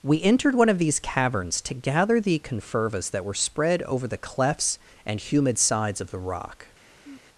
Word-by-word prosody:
We 150 +3 +2
entered 255 +7 +4
one 235 -2 +6
of 200 -4 +2
these 155 -4 +2
caverns 105 -10 -1
to - - -7
gather 170 - +2
the 185 -8 0
confervas 110 - -4
that 100 - -4
were 100 +1 -7
spread 155 - +1
over 130 -1 -4
the - - -7
clefts - - -1 0.3
and 105 0 -4
humid 125 +2 +1
sides 105 -2 +2
of 95 - -9
the 95 - -10
rock. 90 -1 -10
130 Hz, 180 wpm, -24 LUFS, 105-165 Hz, 0.3 s, one